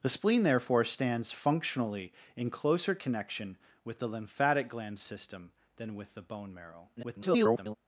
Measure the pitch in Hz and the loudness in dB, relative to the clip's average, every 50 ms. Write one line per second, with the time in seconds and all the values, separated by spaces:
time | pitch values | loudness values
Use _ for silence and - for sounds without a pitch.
0 | - 131 - - - 208 240 240 214 160 131 123 - - 127 117 113 - - - | 0 0 -2 2 4 4 6 6 6 6 6 4 4 4 4 4 4 4 0 0
1 | 135 123 120 117 113 - - - - 147 151 165 - - - 135 120 107 104 101 | 0 0 0 0 -2 -6 -8 0 2 2 2 2 0 -2 -2 -2 -2 -2 -2 -4
2 | 92 90 _ - - - _ 123 120 120 - - - 147 165 175 175 202 185 190 | -6 -10 _ -20 -20 -16 _ -4 -4 -4 -4 0 2 2 2 2 2 -2 -4 -2
3 | - 135 120 107 101 - - - 110 98 92 _ _ _ _ _ _ 117 113 - | -2 -2 -2 -2 -4 -6 -8 -8 -8 -10 -10 _ _ _ _ _ _ -12 -6 -4
4 | 127 113 110 113 110 104 - - 143 143 147 143 131 120 120 117 110 104 104 101 | -4 -4 -4 -6 -8 -10 -2 2 2 4 4 2 0 -2 -6 -8 -6 -6 -8 -8
5 | - - 104 101 - - - 92 90 85 _ _ _ _ _ - 117 110 107 101 | -8 -10 -10 -10 -10 -12 -14 -14 -14 -18 _ _ _ _ _ -10 -10 -8 -8 -8
6 | 101 - _ 107 95 _ 107 104 101 98 92 90 85 82 82 85 87 _ _ 233 | -10 -12 _ -16 -12 _ -10 -10 -10 -10 -12 -14 -14 -16 -16 -18 -20 _ _ -10
7 | 220 233 233 202 208 - 254 240 214 214 226 - - 214 214 _ _ | -10 -10 -10 -4 2 4 4 6 6 4 4 2 -2 -10 -10 _ _